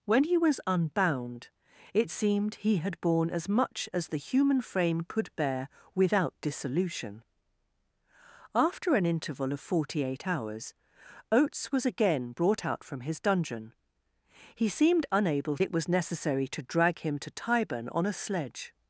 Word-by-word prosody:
When 230 Hz, +6 st, +5 dB
he 345 Hz, +3 st, +3 dB
was 320 Hz, -4 st, +3 dB
unbound 160 Hz, -9 st, 0 dB, 0.4 s
it 220 Hz, +4 st, +3 dB
seemed 210 Hz, 0 st, +1 dB
he 215 Hz, -1 st, +1 dB
had 180 Hz, +2 st, -4 dB
borne 165 Hz, -1 st, +2 dB
as 170 Hz, 0 st, -3 dB
much 220 Hz, +2 st, 0 dB
as 175 Hz, -2 st, 0 dB
the 155 Hz, -, -3 dB
human 265 Hz, -, +3 dB
frame 170 Hz, -7 st, 0 dB
could 220 Hz, +6 st, -3 dB
bear 135 Hz, -4 st, -1 dB, 0.3 s
without 190 Hz, 0 st, +3 dB
dissolution.... 140 Hz, -, -3 dB, 1.3 s
After 335 Hz, -1 st, +2 dB
an 195 Hz, -7 st, +3 dB
interval 150 Hz, -5 st, -2 dB
of 140 Hz, -, -6 dB
forty 155 Hz, -3 st, -1 dB
eight 130 Hz, +6 st, -5 dB
hours 110 Hz, -11 st, -4 dB, 0.6 s
Oates 275 Hz, +6 st, +3 dB
was 270 Hz, -2 st, +1 dB
again 165 Hz, -, +1 dB
brought 185 Hz, -, +1 dB
out -, -, -3 dB
from 140 Hz, -4 st, -9 dB
his 155 Hz, +5 st, -4 dB
dungeon. 135 Hz, -, -1 dB, 0.8 s
He 225 Hz, -1 st, +1 dB
seemed 320 Hz, -, +4 dB
unable 150 Hz, -7 st, +1 dB
it 190 Hz, -, +2 dB
was 165 Hz, -2 st, -1 dB
necessary 165 Hz, -6 st, 0 dB
to 155 Hz, -, -7 dB
drag 170 Hz, +4 st, +2 dB
him 150 Hz, -2 st, -3 dB
to -, -, -9 dB
Tyburn 220 Hz, -, -1 dB
on 170 Hz, +2 st, 0 dB
a 205 Hz, -, 0 dB
sledge." 175 Hz, -, -4 dB
170 Hz, 150 wpm, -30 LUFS, 145-210 Hz, 1.3 s, When